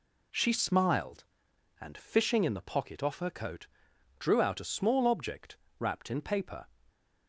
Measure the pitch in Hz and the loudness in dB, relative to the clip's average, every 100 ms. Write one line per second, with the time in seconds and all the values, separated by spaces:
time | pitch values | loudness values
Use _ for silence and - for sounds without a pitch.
0 | _ _ _ - 233 226 - 185 185 123 | _ _ _ -2 0 0 4 4 4 2
1 | 67 - _ _ _ _ _ _ 78 76 | 0 -14 _ _ _ _ _ _ -14 -14
2 | - 214 - 233 160 95 - 143 - - | 0 2 4 2 2 0 -2 -4 -4 -4
3 | 143 - 175 - 104 85 - _ _ _ | -4 -2 -6 -4 -8 -8 -14 _ _ _
4 | _ _ 151 233 123 92 101 - 202 269 | _ _ 2 2 2 -2 -6 0 2 4
5 | 240 208 120 69 - - _ _ 110 85 | 2 2 -4 -8 -14 -20 _ _ -4 -4
6 | - 131 - 202 - 69 - _ _ _ | -4 -6 -2 -4 -4 -12 -12 _ _ _
7 | _ _ | _ _